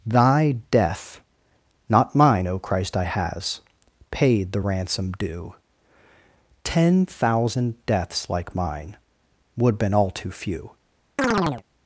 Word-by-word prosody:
Thy 130 +5 +4
death, - - 0 0.7
not - - +3
mine, 140 -11 +6
O 90 +1 -4
Christ 95 0 -3
I 90 - 0
Has 90 - -4 0.5
paid 110 -9 +2
the 100 - -2
ransom 95 -1 -3
due; 85 +1 -8 1.1
Ten 175 +3 +4
thousand 120 -4 0
deaths - - -2
like 85 0 -5
mine. 80 -4 -6 0.6
Would 120 -3 +2
been 105 -2 0
all 105 -2 +3
too - - -9
few. - - -9
105 Hz, 110 wpm, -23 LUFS, 90-125 Hz, 1.1 s, mine